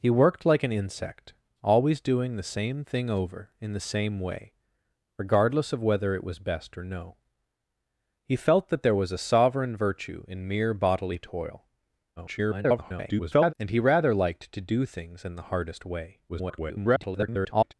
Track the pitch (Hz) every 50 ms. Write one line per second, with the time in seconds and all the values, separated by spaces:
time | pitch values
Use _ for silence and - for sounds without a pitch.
0 | - 123 117 123 139 175 175 - - 165 151 143 - 127 110 104 98 98 - -
1 | 92 92 - - _ - - _ _ _ _ _ - 104 107 117 131 151 156 143
2 | _ 135 127 123 123 127 120 104 92 - - 104 104 120 131 147 143 - - 123
3 | 123 120 107 98 92 87 92 90 98 _ _ _ 110 107 104 98 - - - 107
4 | 104 107 104 98 92 90 90 - 101 107 _ _ _ _ _ _ _ _ _ _
5 | _ _ _ - 101 98 110 101 107 120 135 151 147 - - 120 113 110 104 98
6 | 104 98 98 90 - - 87 - 95 95 85 82 - - - 90 90 92 95 90
7 | 87 87 - _ _ _ _ _ _ _ _ _ _ _ _ _ _ _ _ _
8 | _ _ _ _ _ - 131 - - - 160 196 - _ 175 147 - 123 107 98
9 | 95 85 92 90 - - 123 113 120 127 127 135 131 127 113 101 107 101 95 -
10 | - - - 85 - - 95 95 92 95 98 104 110 113 110 98 98 92 92 -
11 | 95 92 87 85 - - - 87 82 - 101 - _ _ _ _ _ _ _ _
12 | _ _ _ - 90 95 - - 104 107 101 98 101 135 123 117 - - 92 85
13 | - - 101 107 87 80 - - 156 175 160 - 117 - 113 117 113 131 151 175
14 | 156 139 110 98 92 87 85 _ - - - 104 92 - 110 120 135 - - 87
15 | 85 85 87 87 - 92 87 85 87 - 98 90 85 82 82 - - 92 87 85
16 | 82 87 _ _ _ _ 90 85 92 90 - - 80 78 - 104 98 113 123 135
17 | - 98 95 98 101 104 117 101 95 - - 107 110 _ -